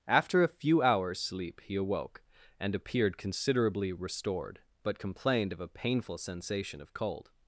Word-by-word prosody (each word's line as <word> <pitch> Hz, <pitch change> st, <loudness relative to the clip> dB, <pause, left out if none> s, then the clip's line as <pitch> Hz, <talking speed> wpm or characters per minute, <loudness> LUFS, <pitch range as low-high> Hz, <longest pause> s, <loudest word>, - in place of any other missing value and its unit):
After 180 Hz, -, +6 dB
a 170 Hz, -, +7 dB
few 165 Hz, -1 st, +4 dB
hours 95 Hz, -8 st, +4 dB
sleep 90 Hz, -1 st, -4 dB
he 100 Hz, -, -6 dB
awoke, 100 Hz, 0 st, -2 dB, 0.4 s
and 100 Hz, +1 st, -2 dB
appeared 105 Hz, 0 st, +1 dB
considerably 100 Hz, -2 st, +1 dB
restored, 90 Hz, +1 st, -5 dB, 0.2 s
but -, -, -3 dB
complained 105 Hz, +1 st, 0 dB
of 90 Hz, -, -8 dB
a 90 Hz, -, -6 dB
painful 120 Hz, +7 st, -2 dB
sensation 95 Hz, +2 st, -5 dB
of -, -, -18 dB
cold. -, -, -5 dB
100 Hz, 155 wpm, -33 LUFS, 95-125 Hz, 0.4 s, a